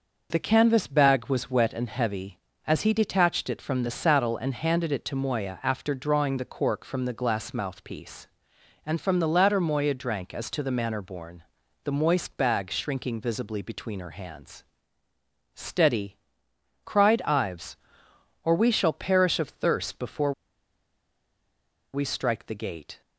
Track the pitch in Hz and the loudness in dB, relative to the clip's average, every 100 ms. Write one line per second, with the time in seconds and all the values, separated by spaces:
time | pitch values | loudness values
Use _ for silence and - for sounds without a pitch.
0 | _ _ _ 165 - 220 233 220 - 143 | _ _ _ -4 4 6 6 4 2 4
1 | 139 135 117 131 - 127 113 104 120 120 | 6 6 2 -2 2 2 2 0 -4 -2
2 | 113 101 95 - _ _ - 156 214 220 | -2 -2 -8 -12 _ _ -2 2 2 2
3 | 214 196 175 - - 113 - 127 120 - | 0 2 2 0 -6 -6 -2 -2 -2 0
4 | 170 147 120 117 135 123 160 170 165 139 | 2 4 2 -2 -4 -2 0 0 0 -4
5 | - 139 135 120 95 92 131 131 - 135 | -4 -4 -2 -2 -4 -4 -4 -2 -4 -4
6 | 147 147 143 135 127 - 135 107 - 131 | 0 0 2 -2 -6 -2 0 0 -4 -4
7 | 127 117 123 110 - 120 95 - - 85 | -4 -2 0 0 -2 -6 -6 -8 -12 -12
8 | 80 - - _ _ _ _ _ - 160 | -12 -18 -20 _ _ _ _ _ -6 -2
9 | - 180 160 170 196 202 170 147 147 135 | 0 2 2 4 4 2 0 0 0 -2
10 | 127 104 90 87 117 - 135 123 117 110 | -2 -4 -4 -8 -6 -4 -2 -2 -2 -4
11 | 90 92 82 87 - _ _ _ - 143 | -6 -10 -10 -14 -20 _ _ _ -4 0
12 | 156 175 - - 131 107 95 - - 135 | 2 2 -2 0 2 2 -2 -6 -4 -4
13 | 131 113 120 110 110 107 98 110 - 101 | -4 -2 -2 -4 -4 -6 -6 -8 -6 -6
14 | 87 82 90 73 67 - _ _ _ _ | -8 -10 -10 -12 -16 -20 _ _ _ _
15 | _ _ _ _ _ - - - 156 117 | _ _ _ _ _ -14 -6 2 4 2
16 | 101 _ _ _ _ _ _ _ - 208 | -4 _ _ _ _ _ _ _ -2 4
17 | 202 226 - 147 104 87 - - _ _ | 4 4 2 2 0 -4 -12 -18 _ _
18 | _ _ _ _ 165 170 233 - 170 - | _ _ _ _ 0 2 4 4 0 0
19 | - 185 185 - 151 _ 175 120 - - | 2 4 4 2 -4 _ 0 0 -4 -6
20 | 123 - 143 139 _ _ _ _ _ _ | -8 -2 -2 -2 _ _ _ _ _ _
21 | _ _ _ _ _ _ _ _ _ 139 | _ _ _ _ _ _ _ _ _ -4
22 | 139 - 127 113 - 104 104 82 - - | -4 0 0 -2 -6 -6 -6 -8 -12 -20
23 | _ | _